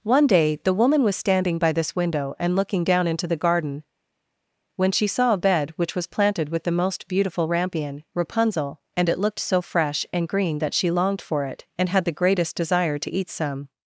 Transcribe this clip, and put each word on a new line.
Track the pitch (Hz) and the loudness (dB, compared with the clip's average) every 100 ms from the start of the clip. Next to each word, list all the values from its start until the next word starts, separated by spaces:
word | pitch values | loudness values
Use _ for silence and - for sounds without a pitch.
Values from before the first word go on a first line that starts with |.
One | 208 269 | 2 4
day | 294 180 156 151 | 6 4 4 0
the | 190 | 0
woman | 185 254 294 | 2 4 4
was | 226 | 2
standing | - - 190 180 165 | 0 0 2 2 0
by | 165 | 0
this | 160 160 | 0 -2
window | - 175 156 139 - | -2 -2 -2 -4 -4
and | 175 | 0
looking | 180 196 185 | 0 0 0
down | 170 180 | 2 2
into | 170 165 165 | 2 -2 -4
the | |
garden, | 160 175 175 151 139 - _ _ _ _ _ _ _ _ | -2 0 0 -2 -8 -12 _ _ _ _ _ _ _ _
when | - 190 | -2 0
she | - 208 | 0 -2
saw | - 247 | 0 0
a | 196 | 2
bed | 196 175 143 - | 2 2 -2 -4
which | 170 | -4
was | 185 170 | -2 -6
planted | - 202 202 151 | 0 0 0 -2
with | 165 | -2
the | - 170 | 0 0
most | 185 - - | 0 -4 -4
beautiful | 180 196 - 160 | 0 0 0 0
rampion | 170 180 165 147 143 - | 0 0 -2 -4 -8 -8
(rapunzel), | 175 170 226 226 170 143 143 _ | -4 -2 0 0 0 -4 -8 _
and | - 175 | -2 0
it | - | 2
looked | 208 - | -2 -2
so | - 180 | -2 -2
fresh | - 175 151 147 - | 0 0 0 -2 -4
and | 175 170 | -4 0
green | 196 185 151 | 0 0 0
that | 151 | -2
she | - 170 | 0 0
longed | 175 190 196 | 0 0 -2
for | - 151 139 | -4 -4 -2
it, | - - - | -8 -14 -4
and | 180 | 0
had | 190 | 0
the | 175 | -2
greatest | 151 180 185 165 - | 0 0 2 -2 -4
desire | 165 180 170 147 | -2 0 0 -2
to | - | -4
eat | 196 180 | -4 -6
some. | - 151 139 143 _ _ | -4 -4 -4 -10 _ _